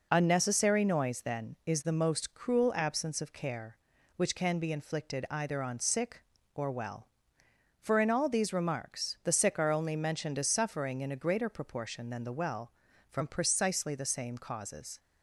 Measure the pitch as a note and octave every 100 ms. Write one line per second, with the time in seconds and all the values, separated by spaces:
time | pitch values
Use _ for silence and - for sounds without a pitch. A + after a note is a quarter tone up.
0 | _ E3+ E3+ F3+ F#3+ G#3 G#3 G#3 G3+ E3
1 | B2+ A#2+ - A#2 A2 - - D#3 E3 D#3+
2 | D#3+ D#3 - - - A#3+ A#3+ E3+ D#3 -
3 | D#3+ D3 D3 - C#3+ A#2+ A2+ - _ _
4 | _ - F3+ - F3+ F3 D#3+ D3+ - D#3
5 | - C3+ B2 D3+ D3 C#3+ C3 A#2+ - A3+
6 | A#3+ - _ _ _ - C#3+ B2 G#2 G#2
7 | - _ _ _ _ _ _ _ - A3
8 | A3 A#3 D4 A#3 G#3 F3+ E3+ C#3+ - -
9 | - - - E3 G3+ - D#3 D#3 D#3+ D#3
10 | D#3+ D#3+ D#3 C#3 C#3+ - A3+ D#3 C3+ C3
11 | C#3 C#3 D#3+ G3+ A#3 - C#3 B2 A2+ -
12 | A#2+ A#2+ A#2 B2+ E3+ A2 A#2 _ _ _
13 | _ - D3 - E3+ - F#3+ F#3 D3+ C#3
14 | C3+ - A#2+ A#2+ - A#2 G2+ D2+ C3+ -
15 | _ _